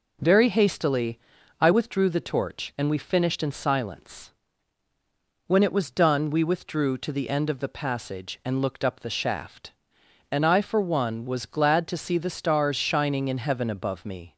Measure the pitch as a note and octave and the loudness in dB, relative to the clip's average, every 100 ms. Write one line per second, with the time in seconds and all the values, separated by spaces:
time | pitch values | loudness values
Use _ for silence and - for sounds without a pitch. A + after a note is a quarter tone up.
0 | _ _ D3 G3+ A#3+ G#3 G#3 - D3 C3 | _ _ 4 6 6 4 2 2 0 0
1 | A#2 A#2 _ _ _ _ E3 G#3 A3+ G3 | -2 -6 _ _ _ _ 4 4 0 0
2 | F#3+ E3 - C3+ F2+ - - - D3 D3+ | 2 0 -2 -2 -2 -6 -12 -4 -2 -2
3 | - F3+ F3 - D3 - D3+ C3+ G#2+ E2 | 0 0 2 -2 -4 -2 0 0 -2 -8
4 | - - - _ _ _ _ _ _ _ | -16 -20 -20 _ _ _ _ _ _ _
5 | _ _ _ _ _ F#3+ G3+ G3 D#3+ - | _ _ _ _ _ 2 4 0 -2 2
6 | E3 C#3+ D3+ D#3 D#3+ F3+ - D3+ C#3 C3 | 2 4 0 0 0 -2 -4 -2 0 -2
7 | - C#3 B2 C#3 D3+ C3 C3+ - C#3 A#2+ | -4 -6 -4 -2 -2 -4 -6 -6 -4 -4
8 | - F#2+ F#2+ - B2+ C3 C3+ - C3 - | -6 -10 -10 -10 -4 -2 -2 -2 -4 -4
9 | A#2 - B2 F2+ - - - _ _ _ | -8 -4 -4 -4 -8 -18 -20 _ _ _
10 | _ _ _ C#3+ D#3 F#3 G#3 A3 F3+ D#3 | _ _ _ 0 4 2 2 -2 0 0
11 | A#2+ A2+ B2 B2+ - D3+ D3 D#3+ E3+ E3+ | 0 -4 -4 -6 -4 0 4 4 0 -8
12 | - F3 E3+ - E3+ D3+ D3 C#3 - D#3 | -2 -2 -2 -4 0 0 0 -2 -2 0
13 | D3 C#3 C3+ C3 B2+ B2 A#2 G2+ G#2 G2 | 0 -2 -2 -2 -2 -2 -2 -2 -4 -6
14 | A2 F#2 E2 | -8 -10 -12